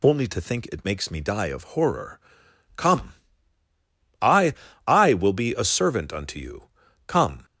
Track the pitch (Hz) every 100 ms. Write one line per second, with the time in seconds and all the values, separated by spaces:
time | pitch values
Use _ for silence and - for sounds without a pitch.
0 | 135 147 120 - - 120 - - 98 101
1 | - 82 78 104 85 67 - 160 156 64
2 | - - _ _ _ _ _ - 170 180
3 | - - _ _ _ _ _ _ _ _
4 | _ _ 110 190 175 - - _ - 175
5 | 190 98 98 98 120 - 104 - 180 117
6 | 73 78 73 76 62 - _ _ _ _
7 | - 175 113 127 - _